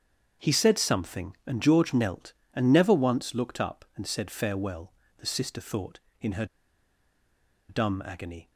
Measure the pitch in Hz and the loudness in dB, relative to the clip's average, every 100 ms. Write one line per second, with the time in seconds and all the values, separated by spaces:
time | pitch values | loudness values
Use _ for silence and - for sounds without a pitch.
0 | _ _ _ _ - 139 220 208 - 101 | _ _ _ _ -2 4 4 2 0 0
1 | 85 95 90 - - 123 147 160 165 127 | -2 -10 -10 -12 -6 2 6 6 4 2
2 | 104 90 - _ _ - 127 147 185 180 | 0 -4 -14 _ _ 0 6 6 6 4
3 | 127 123 - 113 123 - 95 - - - | 4 0 -4 -4 -6 -4 -6 -6 -18 -12
4 | 101 - 98 - 110 98 98 85 85 _ | -8 -6 -8 -4 -4 -2 -4 -8 -14 _
5 | _ _ 113 - 127 - - 107 90 - | _ _ -8 -6 -6 -8 -8 -8 -8 -16
6 | _ _ 110 95 110 _ _ _ _ _ | _ _ -6 -6 -8 _ _ _ _ _
7 | _ _ _ _ _ _ _ - 107 98 | _ _ _ _ _ _ _ -2 0 -2
8 | - 90 87 85 _ | -6 -10 -12 -12 _